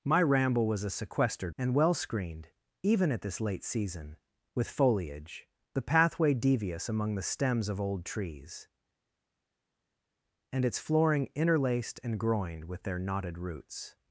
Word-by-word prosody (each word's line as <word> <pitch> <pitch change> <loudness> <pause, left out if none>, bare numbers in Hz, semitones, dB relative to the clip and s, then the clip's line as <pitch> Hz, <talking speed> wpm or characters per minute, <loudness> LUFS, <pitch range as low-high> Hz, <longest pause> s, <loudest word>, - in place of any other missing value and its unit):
My 160 +5 +5
ramble 130 -5 +4
was 110 -2 -1
a 100 - -2
sequestered 90 -2 -2
and 125 0 0
well 160 +4 +6
screened, 85 - -5 0.3
even 190 -5 +3
at 115 - -2
this 100 -4 -5
late 105 -5 -3
season, 85 -9 -4 0.4
with 120 - 0
foliage; 85 - 0 0.3
the - - +1
pathway 160 -1 +4
devious 115 -9 0
among 110 -1 -1
the 95 -2 -2
stems 120 -6 0
of 100 -1 -3
old 100 -3 -3
trees, 85 -6 -7 1.8
and 130 -1 0
its 125 - 0
flooring 155 -3 +2
interlaced 135 -7 +1
and 115 -4 -3
groined 95 -8 -1
with 90 +2 -9
their 95 -3 -3
knotted 95 -2 -4
roots. 85 -5 -9
110 Hz, 145 wpm, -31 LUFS, 90-135 Hz, 1.8 s, well